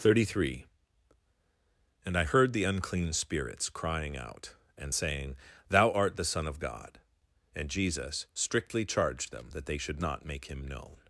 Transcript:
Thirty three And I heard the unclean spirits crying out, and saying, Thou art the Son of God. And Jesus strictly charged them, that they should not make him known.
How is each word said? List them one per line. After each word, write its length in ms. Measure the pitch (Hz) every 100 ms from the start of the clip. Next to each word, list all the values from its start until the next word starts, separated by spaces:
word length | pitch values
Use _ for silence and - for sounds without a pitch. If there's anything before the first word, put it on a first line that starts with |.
Thirty 340 | - 113 107 104
three 300 | 73 64 - _ _ _ _ _ _ _ _ _ _ _ _ _ -
And 100 | 87
I 60 |
heard 300 | 85 131 127
the 100 | 120
unclean 500 | 95 98 - 92 82
spirits 560 | 80 - 80 64 - -
crying 480 | - 82 80 76 69
out, 380 | 58 - - - _
and 200 | - 73
saying, 420 | 67 80 71 69 65 - - _
Thou 240 | 95 113
art 240 | 101 101
the 80 | -
Son 240 | 85 87 78
of 140 | 73
God. 400 | 71 57 50 - _ _ _ _ _
And 160 | - 73
Jesus 580 | 95 92 76 65 - -
strictly 520 | - - 120 - 117
charged 480 | 104 - 78 60 -
them, 180 | 57 60
that 140 | 76 69
they 100 | 73
should 240 | - 78
not 240 | 85 69 -
make 200 | 69 -
him 220 | 67 67
known. 300 | 67 - -